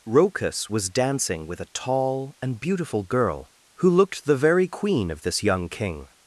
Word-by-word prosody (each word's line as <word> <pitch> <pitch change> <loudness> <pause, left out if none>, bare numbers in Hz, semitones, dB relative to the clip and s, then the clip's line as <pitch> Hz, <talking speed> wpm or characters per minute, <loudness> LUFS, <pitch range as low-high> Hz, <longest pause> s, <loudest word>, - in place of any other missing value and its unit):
Rochus - - +2
was 105 -3 -1
dancing 125 -7 0
with 90 +3 -10
a 100 - -9
tall 130 +2 -2
and 130 -2 -4
beautiful 160 - -3
girl, 95 - -1 0.3
who 185 - +6
looked 190 +2 +3
the 150 0 +4
very 170 +6 +4
queen 160 - -1
of 80 - -9
this - - -1
young 90 -2 +1
king. 80 - -7
130 Hz, 170 wpm, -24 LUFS, 95-150 Hz, 0.3 s, who